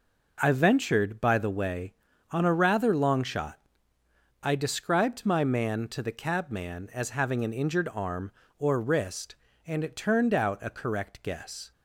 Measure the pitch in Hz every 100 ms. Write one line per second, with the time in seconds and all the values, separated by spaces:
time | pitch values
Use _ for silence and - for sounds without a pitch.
0 | _ _ _ - 143 131 170 262 - 113
1 | 101 107 120 113 104 98 95 90 95 _
2 | _ _ _ 165 175 165 180 214 233 160
3 | 139 135 127 - 76 - _ _ _ _
4 | _ _ _ _ 143 143 139 - - 175
5 | 240 240 202 170 139 123 113 110 113 -
6 | 110 - 151 175 160 104 87 87 101 123
7 | 120 135 135 123 113 113 147 175 165 107
8 | 95 87 98 _ _ _ 143 135 113 160
9 | 92 - - - _ _ - 156 156 -
10 | 202 226 240 185 107 98 113 - 123 104
11 | 98 - - 85 - - - _